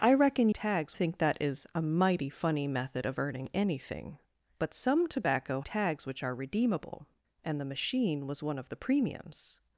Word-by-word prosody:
I 245 +4 +9
reckon 270 -4 +6
tags 205 -8 -1
think 170 -2 -1
that 155 -4 +2
is 140 -1 -2
a 165 - 0
mighty 165 -2 +3
funny 150 -2 0
method 130 -1 -2
of 130 0 -3
earning 130 -2 -3
anything, 185 -8 -3 0.4
but - - -2
some 310 +7 +3
tobacco 135 - 0
tags 175 -3 -1
which 135 0 -7
are 125 -1 -2
redeemable, 165 - -1 0.4
and 155 -3 -3
the 140 -1 -5
machine 155 - 0
was 145 +1 -4
one 150 -2 -2
of 130 - -9
the - - -8
premiums. 270 0 -2
155 Hz, 170 wpm, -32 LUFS, 135-210 Hz, 0.4 s, I